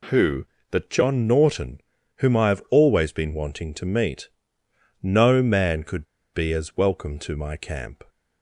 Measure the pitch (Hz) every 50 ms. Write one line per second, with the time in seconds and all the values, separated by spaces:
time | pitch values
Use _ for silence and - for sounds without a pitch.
0 | - - 131 131 98 78 69 65 - _ _ _ _ _ - 92 - _ - -
1 | 131 131 135 127 113 110 120 143 156 147 - - 71 64 62 - _ _ _ _
2 | _ _ _ _ 139 131 123 113 110 104 101 95 - _ 123 143 156 147 110 87
3 | 80 76 - - 78 78 76 76 76 73 76 - 82 80 78 - 90 90 98 117
4 | 113 82 65 - - _ _ _ _ _ _ _ _ _ _ _ _ _ _ _
5 | - 95 98 107 117 123 127 131 127 120 104 98 95 87 80 80 80 - - 82
6 | 76 _ _ _ _ _ _ 82 80 80 80 80 76 - _ - 98 98 92 -
7 | - 76 73 82 - - 78 73 76 76 76 - - - 80 69 60 53 - _
8 | - _ _ _ _ _ _ _